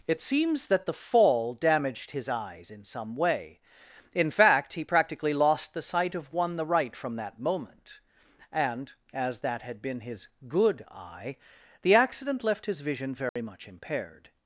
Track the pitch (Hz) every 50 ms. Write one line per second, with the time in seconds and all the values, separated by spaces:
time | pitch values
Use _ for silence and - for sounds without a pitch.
0 | _ - 165 - - - 269 294 320 330 320 277 - - 196 185 - - 233 -
1 | - - - 233 214 160 127 117 113 120 123 113 160 160 156 156 143 135 120 -
2 | - - - 143 120 135 123 113 107 95 85 85 90 - 110 104 101 - - 127
3 | 110 110 117 131 170 175 151 104 85 78 80 _ _ _ - - - - - -
4 | _ _ - 185 165 156 - - 214 208 151 139 143 - - 170 156 - 175 165
5 | 156 - 160 - - 151 147 143 147 151 156 151 - - - 165 156 - - 175
6 | 180 180 180 175 143 - - 170 175 175 175 165 160 156 175 165 143 117 - -
7 | - 127 117 113 107 101 - 110 123 156 185 175 123 - - _ _ - - -
8 | _ _ _ _ _ _ _ _ - _ - 156 147 127 117 123 139 - - _
9 | _ _ - 135 127 127 123 113 - 131 120 117 - 123 120 104 127 135 127 120
10 | 107 123 117 101 - _ _ _ 135 120 135 180 220 220 170 117 104 - - 98
11 | 92 87 85 87 98 127 139 _ _ - - - _ _ - _ _ 175 196 226
12 | 254 254 - - 262 277 277 247 226 220 208 - - 214 190 143 143 151 143 120
13 | 135 135 131 - 135 123 _ 123 113 110 95 - - 104 92 90 - - 156 127
14 | 98 85 80 78 - - _ _ _